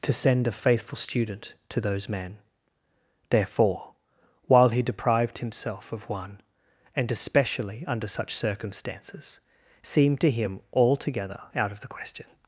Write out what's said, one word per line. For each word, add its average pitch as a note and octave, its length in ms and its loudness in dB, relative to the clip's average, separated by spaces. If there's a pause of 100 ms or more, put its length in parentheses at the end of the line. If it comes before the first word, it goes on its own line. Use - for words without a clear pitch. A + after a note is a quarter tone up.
To C3 100 2
send B2+ 340 4
a A#2 40 0
faithful - 460 0
student A2 560 -4 (160)
to - 100 -2
those G2+ 300 -2
men, F#2+ 300 -6 (880)
therefore, G2+ 640 2 (540)
while B2+ 220 8
he A#2 120 2
deprived A#2 560 0
himself A2+ 540 -6
of G#2+ 180 -10
one, G2+ 320 -8 (540)
and B2 160 -2
especially A#2 720 0
under A2+ 220 -4
such - 280 -4
circumstances, - 1040 -6 (420)
seemed C#3+ 380 4
to D#3+ 100 4
him G#2 300 -4 (120)
altogether A#2+ 680 2 (140)
out G#2+ 200 -2
of G2+ 80 -14
the - 80 -16
question. - 400 -14 (180)